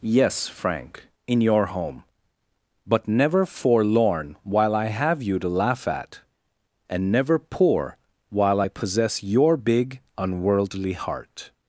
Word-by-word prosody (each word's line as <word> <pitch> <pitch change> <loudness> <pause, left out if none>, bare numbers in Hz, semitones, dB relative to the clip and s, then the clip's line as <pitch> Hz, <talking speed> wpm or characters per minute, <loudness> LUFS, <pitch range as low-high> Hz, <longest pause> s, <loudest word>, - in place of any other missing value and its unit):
"Yes, 120 +4 +2
Frank, - - -6 0.2
in 120 -1 +2
your 105 -3 +4
home; - - -7 0.8
but 110 +1 +1
never 145 - +3
forlorn 110 - +1
while 105 +2 +2
I 110 0 0
have 145 +8 -1
you 100 -4 -1
to 90 - -3
laugh 90 - -1
at, - - -6 0.7
and 95 +2 -2
never 135 +7 +3
poor 160 +4 0 0.3
while 100 -1 +2
I 100 - +2
possess 105 +2 -2
your 140 +11 +4
big, 125 0 -1 0.2
unworldly 95 0 -1
heart." - - -9
110 Hz, 130 wpm, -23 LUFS, 100-125 Hz, 0.8 s, your